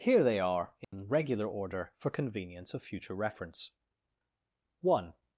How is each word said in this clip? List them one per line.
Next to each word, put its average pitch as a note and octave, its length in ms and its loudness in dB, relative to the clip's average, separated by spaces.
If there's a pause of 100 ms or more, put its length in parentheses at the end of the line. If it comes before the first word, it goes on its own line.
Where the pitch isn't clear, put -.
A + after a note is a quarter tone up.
Here A#3 220 6
they A2+ 160 4
are, F2+ 420 2
in G2 260 -12
regular B2+ 400 2
order, F#2+ 480 -6
for - 140 -4
convenience F#2+ 640 -6
of C3 80 -6
future - 320 -10
reference: F#2 560 -4 (1080)
(one.) B2 360 2 (220)